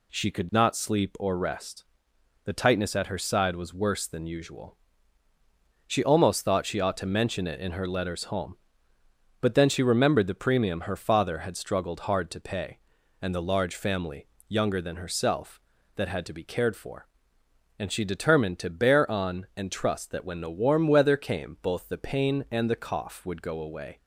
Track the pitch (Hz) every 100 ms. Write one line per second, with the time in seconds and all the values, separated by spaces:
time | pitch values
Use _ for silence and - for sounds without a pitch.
0 | _ - 107 - 87 110 117 - - 107
1 | 95 - 98 90 87 - - - _ _
2 | _ _ _ _ - - 123 104 104 98
3 | 92 92 - 107 92 87 87 92 104 95
4 | - 90 80 82 80 - - _ _ _
5 | _ _ _ _ _ _ _ _ _ -
6 | 127 156 131 98 - 95 - 104 92 -
7 | 95 101 117 - 90 69 92 87 92 92
8 | 90 85 - 101 76 95 _ _ _ _
9 | _ _ _ _ 127 123 139 - 123 117
10 | 139 143 95 95 127 127 104 85 95 95
11 | - 110 92 80 90 87 - 98 87 82
12 | - 98 85 90 - 95 76 - _ _
13 | _ _ 95 90 87 95 92 - 104 95
14 | 85 69 - _ _ 107 107 95 85 82
15 | 87 - 120 80 - - _ _ _ -
16 | 95 92 85 82 - - 120 - - 60
17 | - _ _ _ _ _ _ - 101 -
18 | 101 95 156 156 101 90 90 85 120 143
19 | - 107 95 90 92 - 95 - 117 80
20 | - - 90 85 82 85 120 156 156 147
21 | 143 139 - 92 65 78 92 90 - 87
22 | - 139 135 139 - 117 117 117 - 87
23 | - - 92 82 85 80 78 78 69 -